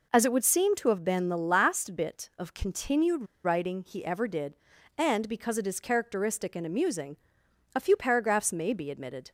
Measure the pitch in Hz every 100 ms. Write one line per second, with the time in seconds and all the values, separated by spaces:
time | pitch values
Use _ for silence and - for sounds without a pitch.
0 | _ 240 240 247 - 339 392 392 254 196
1 | 165 185 180 175 165 180 247 - - 170
2 | 156 - - - 165 - 196 - - 285
3 | 339 339 208 _ 175 170 180 185 180 185
4 | - 180 233 170 143 - _ - - -
5 | 311 214 220 226 - 226 196 185 - 240
6 | 233 196 214 - 185 175 165 196 359 180
7 | 139 151 _ _ _ _ _ 254 - 415
8 | 269 240 220 208 - 170 170 220 143 135
9 | 131 135 -